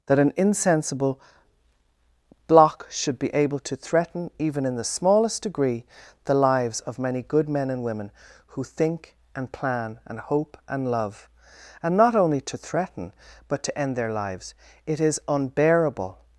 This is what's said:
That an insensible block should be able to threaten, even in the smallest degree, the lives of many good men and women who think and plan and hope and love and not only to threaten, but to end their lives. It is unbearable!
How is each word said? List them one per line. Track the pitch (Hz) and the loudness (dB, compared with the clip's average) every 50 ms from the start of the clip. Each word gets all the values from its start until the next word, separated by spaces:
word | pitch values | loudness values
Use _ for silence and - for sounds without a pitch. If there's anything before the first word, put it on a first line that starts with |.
| _ | _
That | - 143 139 | 2 4 4
an | 143 143 - | 4 4 2
insensible | - 190 202 202 - - 190 165 156 151 - 143 131 139 135 131 _ - _ _ _ _ _ _ _ _ _ _ _ _ _ _ _ _ _ _ _ _ _ - _ _ | 2 2 2 2 2 2 2 2 2 0 -4 -4 -2 -2 -2 -2 _ -12 _ _ _ _ _ _ _ _ _ _ _ _ _ _ _ _ _ _ _ _ _ -20 _ _
block | - 156 160 156 156 - _ - - | 6 8 8 8 8 4 _ -18 -12
should | - - - 151 131 - | -8 -6 -4 -4 -4 -4
be | 139 123 | -6 -2
able | - 147 147 139 143 135 | 0 0 0 0 -2 -6
to | _ - 139 | _ -8 -10
threaten, | - - - - 165 170 - _ 175 175 160 _ - | -10 -6 0 0 0 0 0 _ -10 -10 -10 _ -4
even | 156 160 139 143 135 | -4 -4 -2 -2 -2
in | 131 127 | -2 -2
the | 120 110 | -4 -4
smallest | - - - 175 185 202 214 226 220 - - - | -6 -6 0 4 4 4 4 4 0 -4 -6 -8
degree, | 214 170 - 139 131 120 117 - _ - - - - _ _ _ | -8 -2 0 0 0 0 -4 -8 _ -20 -20 -20 -20 _ _ _
the | - 139 | 0 4
lives | 139 139 131 131 131 123 117 113 - | 4 4 4 4 2 0 -2 -6 -8
of | - - 117 - | -10 -10 -8 -4
many | 127 127 127 127 | -4 -4 -4 -4
good | 120 - - 151 156 | -6 0 0 0 2
men | 151 147 143 139 131 | 2 -2 -2 -2 -2
and | 131 127 120 | -4 -4 -4
women | 117 110 107 104 107 _ - - - - - _ | -4 -4 -6 -8 -10 _ -20 -20 -20 -20 -20 _
who | _ - 135 131 | _ -10 -10 -10
think | - _ - 160 160 165 165 - - _ _ _ _ _ | -10 _ -2 -2 -2 -2 -6 -12 -20 _ _ _ _ _
and | 135 131 120 | -12 -10 -10
plan | - - - 135 123 120 113 110 110 - _ | -10 -8 -6 -4 -4 -4 -6 -8 -10 -14 _
and | - 117 110 | -14 -14 -14
hope | - - 147 147 151 _ - - _ - | -6 -2 -2 -2 -2 _ -14 -20 _ -8
and | 135 135 131 127 | -6 -4 -2 -2
love | 120 113 110 101 101 - - _ _ _ _ - - - - - - - | -2 -2 -2 -4 -8 -14 -20 _ _ _ _ -20 -20 -20 -20 -20 -16 -8
and | - 170 175 | -4 -2 4
not | 202 226 240 226 | 4 4 4 4
only | 220 180 160 151 135 | 4 4 4 2 0
to | - - - - | -2 -6 -12 -12
threaten, | - - - 160 185 - _ - 90 85 - _ - - - - - _ | -10 -4 -4 -4 -4 -4 _ -12 -12 -12 -12 _ -20 -20 -20 -20 -8 _
but | 147 135 | -8 -6
to | - - - - | -4 -8 -4 -4
end | 143 135 127 | -4 -4 -2
their | 123 117 110 | -4 -4 -2
lives. | 110 107 101 98 95 90 - - - _ - - - _ _ | -4 -4 -4 -6 -8 -10 -12 -18 -20 _ -20 -20 -20 _ _
It | - 156 147 | -6 -2 0
is | 160 156 147 - _ - | 0 0 0 -2 _ -2
unbearable! | 147 143 139 127 _ - 147 160 165 170 165 147 117 - 95 92 - _ _ _ _ | -2 -2 -2 -2 _ 2 4 4 4 4 2 0 -2 -4 -8 -8 -8 _ _ _ _